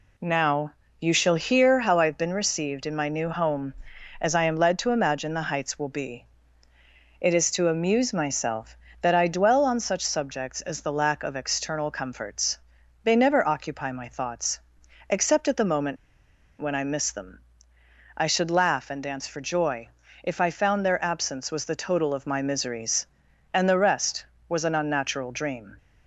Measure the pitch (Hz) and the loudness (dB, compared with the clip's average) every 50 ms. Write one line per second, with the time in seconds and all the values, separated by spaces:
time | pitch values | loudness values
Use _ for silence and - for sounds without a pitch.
0 | _ _ _ _ - 170 165 165 160 151 143 147 151 151 - _ _ _ _ _ | _ _ _ _ -4 0 2 4 4 4 2 0 -2 -6 -10 _ _ _ _ _
1 | 160 165 165 - - 180 170 165 - - 254 254 254 262 262 254 233 214 175 170 | 0 2 2 4 4 4 2 2 2 2 4 6 6 6 6 4 4 4 4 4
2 | 165 156 151 - 165 170 180 202 202 - - - 151 143 139 135 - 151 151 151 | 4 2 2 -2 -2 -2 -2 -2 -2 -2 -2 -2 -4 -4 -4 -4 -6 -4 -2 -2
3 | 147 147 151 156 160 165 165 175 170 156 147 139 139 135 - - - - - - | -2 -2 -2 -2 -2 -4 -2 0 0 0 0 -2 -4 -6 -8 -12 -16 -16 -16 -18
4 | - - - - - 160 151 170 165 160 160 160 170 170 180 - - 240 240 233 | -18 -18 -8 -4 -2 0 2 2 2 2 2 4 4 4 4 2 0 0 2 2
5 | 196 151 147 147 - 151 160 165 156 - 139 143 135 - - - 147 135 135 147 | 2 2 2 0 -2 -4 -4 -4 -2 -2 -2 -4 -4 -6 -6 -6 -6 -6 -4 -6
6 | 139 123 120 120 - _ _ _ _ _ _ _ _ _ _ _ _ _ _ - | -8 -8 -10 -14 -18 _ _ _ _ _ _ _ _ _ _ _ _ _ _ -20
7 | _ _ _ _ - 180 170 175 165 - - - 175 165 160 165 170 180 208 240 | _ _ _ _ 2 4 4 4 2 2 0 2 2 2 2 2 2 2 4 2
8 | 254 240 - 190 147 143 131 - - 120 113 110 113 - - - - - - - | 2 0 0 -2 -2 -2 -2 -2 -2 -2 -2 -4 -6 -12 -20 -20 -20 -20 -10 0
9 | - 175 175 175 175 175 165 180 196 214 247 277 294 262 240 240 - - 190 175 | 2 4 4 4 4 2 2 4 4 4 6 4 4 2 0 -2 -2 -2 -4 -2
10 | - - - 160 143 139 - 135 131 131 - - - - 151 - - 156 143 147 | -2 -2 -2 -4 -4 -4 -6 -6 -6 -6 -8 -10 -8 -8 -8 -6 -6 -4 0 2
11 | 147 151 151 - - - 135 135 - - - - - - 160 156 151 151 - - | 2 2 0 0 -4 -6 -6 -6 -4 -4 -4 -4 -4 -4 -4 -2 -4 -4 -4 -6
12 | 135 131 123 - 113 104 - - - - - - _ _ - _ _ _ _ _ | -8 -8 -6 -8 -10 -10 -6 -4 -4 -4 -4 -6 _ _ -20 _ _ _ _ _
13 | _ 226 226 233 254 277 294 262 - 151 151 143 - 156 139 - 147 135 127 127 | _ 2 4 6 6 6 4 4 2 2 0 -2 -4 -10 -8 -6 -6 -6 -6 -8
14 | 123 117 - - 131 123 117 - - - - - _ _ _ _ - _ - - | -10 -10 -6 -6 -6 -6 -6 -6 -6 -6 -6 -6 _ _ _ _ -20 _ -20 -20
15 | - _ 196 190 - - 302 302 - 294 262 - 220 185 156 147 143 143 135 - | -4 _ -2 0 2 2 2 2 2 0 0 2 0 2 2 0 0 -2 -6 -8
16 | _ _ _ _ _ _ _ _ _ _ _ - 139 147 143 139 139 139 147 147 | _ _ _ _ _ _ _ _ _ _ _ -6 -4 -4 -2 -2 -2 -2 -4 -4
17 | - - - 104 95 92 - - _ _ _ _ _ _ _ _ _ _ _ _ | -4 -4 -6 -8 -12 -12 -20 -20 _ _ _ _ _ _ _ _ _ _ _ _
18 | - - - - 160 156 - - 175 165 170 180 180 175 151 127 - - 139 139 | -20 -18 -4 -2 -2 0 0 0 0 2 2 4 4 4 2 0 -2 -8 -10 -8
19 | 135 143 139 135 - - - 147 135 - 170 175 170 151 127 117 117 - _ _ | -6 -8 -8 -8 -10 -10 -12 -10 -8 -2 0 2 2 2 0 -4 -8 -16 _ _
20 | _ - - - - 180 175 - 180 170 165 - 208 202 202 202 196 185 185 - | _ -20 -20 -8 -6 -6 0 0 0 0 0 0 0 0 2 2 2 2 0 2
21 | - 175 170 165 - - 147 131 127 - 160 151 - - 160 - - - 180 175 | 0 -2 -2 -4 -4 -6 -6 -8 -8 -6 -6 -6 -4 -6 -6 -6 -2 0 0 2
22 | 160 147 139 135 - 143 139 139 139 139 139 135 - 127 120 113 113 110 - - | 2 0 -2 -2 -4 -4 -4 -2 -2 -2 -2 -2 -4 -6 -6 -8 -6 -4 -4 -4
23 | - _ _ _ _ _ _ _ _ _ - 190 185 190 185 185 202 196 147 - | -4 _ _ _ _ _ _ _ _ _ 0 2 4 4 4 4 4 4 4 2
24 | - - - - - _ _ _ _ _ 170 165 156 165 160 156 151 147 147 143 | -2 -6 -6 -8 -12 _ _ _ _ _ -4 0 0 0 0 0 0 0 -2 -2
25 | 135 - - 139 127 123 123 - 151 147 131 117 107 98 107 - _ _ _ _ | -2 -2 -4 -6 -6 -6 -6 -6 -4 -4 -6 -8 -12 -16 -20 -20 _ _ _ _
26 | _ | _